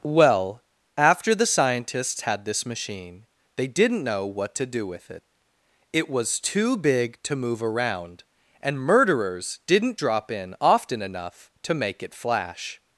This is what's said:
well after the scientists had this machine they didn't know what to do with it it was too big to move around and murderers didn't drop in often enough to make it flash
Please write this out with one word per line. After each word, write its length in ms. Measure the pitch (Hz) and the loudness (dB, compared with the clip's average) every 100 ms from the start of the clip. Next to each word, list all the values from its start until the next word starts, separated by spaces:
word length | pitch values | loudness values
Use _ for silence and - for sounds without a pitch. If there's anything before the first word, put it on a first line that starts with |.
well 580 | 151 156 147 101 95 113 _ _ _ - | 2 8 8 6 0 -8 _ _ _ 4
after 380 | 147 180 220 | 6 6 2
the 100 | 214 | 2
scientists 760 | 226 - 135 123 120 127 127 - | 2 2 2 0 -4 -6 -6 -4
had 240 | - 104 | -4 -4
this 200 | 104 104 | -4 -6
machine 640 | 120 113 - 98 90 90 113 _ _ | -6 -8 -8 -10 -12 -18 _ _ _
they 120 | - 131 | -6 -4
didn't 360 | 160 233 233 | 2 2 2
know 220 | 127 101 | -2 -2
what 300 | 101 101 101 | -2 -4 -6
to 100 | - | -4
do 220 | 131 120 98 | -4 -4 -6
with 240 | 87 - | -10 -14
it 120 | 82 _ _ _ _ _ _ _ | -18 _ _ _ _ _ _ _
it 160 | 160 151 | -4 -2
was 300 | 131 110 - | -2 -2 -4
too 380 | - 202 226 247 | -2 -2 0 0
big 440 | 151 127 120 - | 0 0 -2 -6
to 120 | - | -8
move 260 | 139 120 113 | -4 -4 -4
around 640 | 113 113 123 92 87 87 _ _ _ _ | -4 -2 -2 -4 -10 -18 _ _ _ _
and 180 | 139 143 | -6 -4
murderers 800 | 131 226 240 139 98 90 - - - | 2 4 4 2 -2 -6 -10 -12 0
didn't 320 | 196 247 220 | 2 2 -2
drop 340 | 139 110 - | -2 -2 -4
in 240 | 107 92 92 | -8 -8 0
often 400 | 151 226 - 117 | 4 4 2 -6
enough 500 | 95 92 87 - - _ | -6 -8 -10 -12 -20 _
to 120 | - | -4
make 280 | 160 107 92 | -2 -2 -4
it 120 | 92 | -14
flash 680 | - 120 113 90 87 - - _ | -8 -2 -2 -2 -10 -14 -14 _